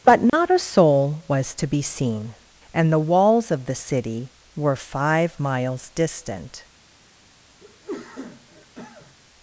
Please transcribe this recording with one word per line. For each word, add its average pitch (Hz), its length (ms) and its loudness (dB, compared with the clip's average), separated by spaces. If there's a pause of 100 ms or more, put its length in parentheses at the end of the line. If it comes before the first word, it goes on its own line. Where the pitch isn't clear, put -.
But 240 200 6
not 311 260 4
a 370 80 4
soul 151 680 4
was 135 280 -2
to - 120 -4
be 143 160 -2
seen, 113 500 -4 (400)
and 160 180 2
the 156 140 2
walls 202 460 2
of 131 160 -4
the 131 80 -6
city 120 560 -6 (240)
were 147 200 -2
five 156 640 -2
miles 131 540 -6
distant. - 720 -8 (2750)